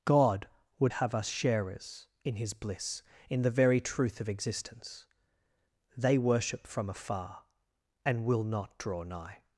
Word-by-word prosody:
God 130 -10 +6 0.3
would 130 -2 +4
have 125 -3 -1
us 110 -2 -1
sharers 105 -7 -1 0.2
in 130 -7 -2
his 110 -2 -3
bliss 105 -4 -5 0.3
in 130 -1 0
the 125 0 +4
very 125 0 +6
truth 125 -2 -1
of 115 - -5
existence; 100 -1 -5 0.9
they 130 +2 +5
worship 120 -3 +2
from - - -4
afar, - - -7 0.6
and 120 -5 +1
will 120 -2 +3
not 110 -2 -4
draw 85 - -4
nigh. 85 -1 -11
115 Hz, 145 wpm, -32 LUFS, 105-125 Hz, 0.9 s, God